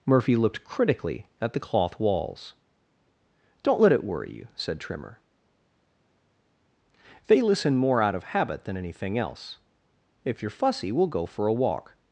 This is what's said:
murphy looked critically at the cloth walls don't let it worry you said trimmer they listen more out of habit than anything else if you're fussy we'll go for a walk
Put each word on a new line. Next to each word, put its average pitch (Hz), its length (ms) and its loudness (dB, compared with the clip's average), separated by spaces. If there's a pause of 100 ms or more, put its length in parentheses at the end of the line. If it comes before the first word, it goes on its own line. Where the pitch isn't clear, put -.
murphy 131 300 4
looked 113 280 0
critically - 640 -2 (120)
at 113 140 -4
the 139 60 -4
cloth 92 400 -2
walls 98 560 -2 (1040)
don't 269 180 2
let 208 120 8
it 131 120 4
worry 73 300 -6
you 55 220 -16
said 80 240 -6
trimmer 76 400 -10 (2000)
they 180 160 6
listen 196 340 2
more 127 280 4
out 101 100 2
of 90 100 -4
habit 113 420 -4
than 95 120 -6
anything 95 400 -6
else 80 400 -8 (680)
if 120 200 -6
you're 104 60 -4
fussy 254 420 -2
we'll 175 160 0
go 85 180 -2
for 104 220 -4
a 110 60 2
walk 117 440 -4 (140)